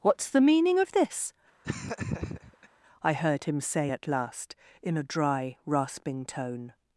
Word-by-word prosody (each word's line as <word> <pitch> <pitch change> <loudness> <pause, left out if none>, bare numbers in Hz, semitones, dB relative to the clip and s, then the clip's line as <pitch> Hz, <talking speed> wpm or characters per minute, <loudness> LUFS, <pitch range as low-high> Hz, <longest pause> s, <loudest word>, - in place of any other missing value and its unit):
"What's - - +3
the 275 - +6
meaning 325 +6 +7
of 385 - +2
this?" 385 -9 +1 1.7
I - - +4
heard 150 -1 0
him 150 -3 -2
say 145 0 0
at 130 +2 -5
last 130 -5 -3 0.3
in 175 -4 -2
a 150 - -1
dry, 135 -3 -1
rasping 140 -2 -2
tone. 120 -2 -8
145 Hz, 140 wpm, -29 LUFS, 130-175 Hz, 1.7 s, meaning